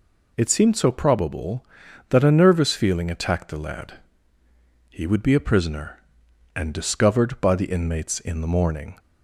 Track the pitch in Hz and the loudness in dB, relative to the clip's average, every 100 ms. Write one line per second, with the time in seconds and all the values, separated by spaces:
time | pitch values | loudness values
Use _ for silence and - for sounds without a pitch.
0 | _ _ _ - 113 - 220 214 135 - | _ _ _ -4 -2 2 2 4 0 2
1 | 151 113 80 69 78 123 _ - - - | 0 2 -2 -6 -8 -8 _ -20 -20 -20
2 | _ 127 143 151 185 170 147 - 101 87 | _ 4 6 6 6 4 0 0 0 0
3 | 85 82 - 87 - 76 76 - - - | -4 -6 -4 -4 -4 -10 -10 -12 -16 -20
4 | _ _ _ _ _ _ _ _ _ - | _ _ _ _ _ _ _ _ _ -10
5 | 82 104 131 139 - 104 85 76 76 - | -2 -2 2 0 2 0 0 -8 -12 -18
6 | _ _ _ _ _ - 78 76 - - | _ _ _ _ _ -8 -6 -6 -8 0
7 | 104 113 117 - 95 92 - 90 82 82 | 2 2 -2 0 0 0 -2 -4 -2 -4
8 | - - - 82 80 87 85 78 76 - | -6 -10 -8 -6 -2 0 0 -4 -12 -20
9 | _ _ | _ _